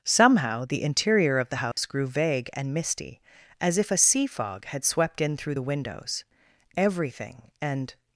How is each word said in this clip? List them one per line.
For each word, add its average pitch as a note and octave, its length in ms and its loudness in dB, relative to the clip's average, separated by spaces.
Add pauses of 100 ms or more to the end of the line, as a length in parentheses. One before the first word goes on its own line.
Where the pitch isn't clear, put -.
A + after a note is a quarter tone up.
Somehow C3+ 600 4
the C#3+ 160 -2
interior D3+ 580 2
of B2+ 100 -2
the C3+ 80 -6
house B2 300 -4
grew C#3 220 -4
vague C#3 460 -2
and C#3 200 -4
misty, - 460 -6 (400)
as F3+ 180 2
if G3+ 140 0
a F#3 60 2
sea - 280 4
fog G2 400 -8
had - 200 -6
swept - 340 0
in D3+ 160 0
through C#3+ 200 -6
the C3+ 80 -2
windows. C3 640 -6 (540)
Everything D#3 840 -2
and C3+ 360 -4 (200)